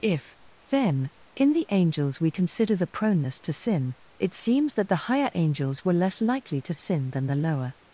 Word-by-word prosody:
If, 180 Hz, -11 st, -2 dB, 0.3 s
then, 165 Hz, -, +1 dB, 0.2 s
in 275 Hz, +2 st, +4 dB
the 330 Hz, 0 st, 0 dB
angels 155 Hz, -8 st, +1 dB
we 165 Hz, -1 st, +2 dB
consider 205 Hz, +6 st, +2 dB
the 180 Hz, -3 st, -1 dB
proneness 170 Hz, -12 st, 0 dB
to 160 Hz, -, -2 dB
sin, 140 Hz, -, 0 dB, 0.2 s
it 190 Hz, -, -2 dB
seems 275 Hz, +5 st, +2 dB
that 210 Hz, -3 st, 0 dB
the 190 Hz, -4 st, -1 dB
higher 260 Hz, +2 st, +2 dB
angels 145 Hz, -5 st, -1 dB
were 185 Hz, -1 st, +2 dB
less 185 Hz, +4 st, +2 dB
likely 225 Hz, -, -1 dB
to 175 Hz, -, -4 dB
sin 150 Hz, -4 st, +1 dB
than 135 Hz, 0 st, -3 dB
the 140 Hz, -, -1 dB
lower. 140 Hz, -4 st, -2 dB
175 Hz, 190 wpm, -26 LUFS, 140-220 Hz, 0.3 s, in